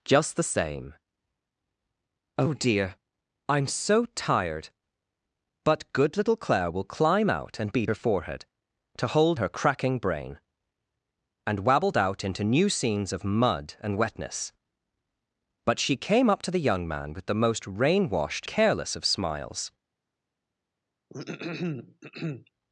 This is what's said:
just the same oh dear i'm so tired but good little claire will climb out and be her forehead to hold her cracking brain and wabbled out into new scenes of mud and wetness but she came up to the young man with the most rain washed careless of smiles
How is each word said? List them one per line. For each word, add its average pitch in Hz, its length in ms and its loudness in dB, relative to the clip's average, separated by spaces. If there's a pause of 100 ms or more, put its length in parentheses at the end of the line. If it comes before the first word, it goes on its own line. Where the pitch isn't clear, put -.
just 143 320 4
the 170 80 -2
same 73 500 -4 (1400)
oh 131 160 2
dear 101 420 2 (520)
i'm 143 200 2
so 226 380 2 (100)
tired 87 540 -2 (920)
but - 300 0
good 147 240 2
little 220 200 2
claire 90 340 0
will 92 240 -6
climb 185 340 2
out 78 300 -4
and 107 120 -2
be 117 140 0
her 110 80 0
forehead 85 520 -2 (520)
to 123 100 -2
hold 156 320 2
her 110 140 0
cracking 131 500 0
brain 73 420 -4 (1040)
and 101 180 -2
wabbled 147 320 2
out 98 260 0
into 98 220 -2
new 139 240 4
scenes 104 440 -2
of 92 120 -6
mud 101 560 0
and 104 160 -2
wetness - 560 -4 (1120)
but 117 140 0
she - 180 0
came 233 320 4
up 196 140 2
to - 80 -6
the 175 100 0
young 98 260 0
man 73 260 -6
with - 140 -10
the 107 80 -2
most 113 320 2
rain 143 420 2
washed 80 380 -2
careless 156 500 0
of 82 100 -10
smiles 76 680 -4 (3000)